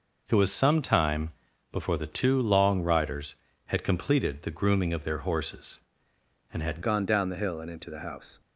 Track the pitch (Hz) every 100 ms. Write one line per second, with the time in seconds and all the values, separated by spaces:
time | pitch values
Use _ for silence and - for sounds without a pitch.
0 | _ _ _ 107 98 - 135 160 - 95
1 | 78 76 80 - _ _ _ 98 - 82
2 | 78 - 131 135 113 98 98 95 85 82
3 | 73 71 73 - _ _ - 95 - 90
4 | - 147 85 71 - 78 101 98 87 82
5 | 78 76 78 82 - - - - _ _
6 | _ _ _ _ _ 87 78 78 113 104
7 | 98 104 95 90 101 80 82 82 - 78
8 | 85 71 - - _